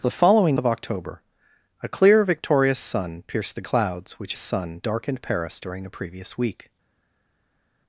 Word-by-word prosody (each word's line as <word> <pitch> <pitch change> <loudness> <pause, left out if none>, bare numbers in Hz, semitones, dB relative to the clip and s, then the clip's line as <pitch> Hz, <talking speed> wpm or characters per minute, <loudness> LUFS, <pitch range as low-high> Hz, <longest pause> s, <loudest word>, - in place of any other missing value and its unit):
The 125 - 0
following 175 - +4
Of 130 - -3
October, 115 -2 -4 0.6
a - - -6
clear, 210 +2 +6
victorious 145 -7 +2
sun 85 -3 0
pierced - - -4
the - - -8
clouds 90 0 -3
which - - -6
sun 85 -2 0
darkened 120 +4 -4
Paris 85 0 -4
during 95 0 -9
the 95 - -13
previous 95 0 -10
week. 120 -5 -5
115 Hz, 145 wpm, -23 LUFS, 90-145 Hz, 0.6 s, clear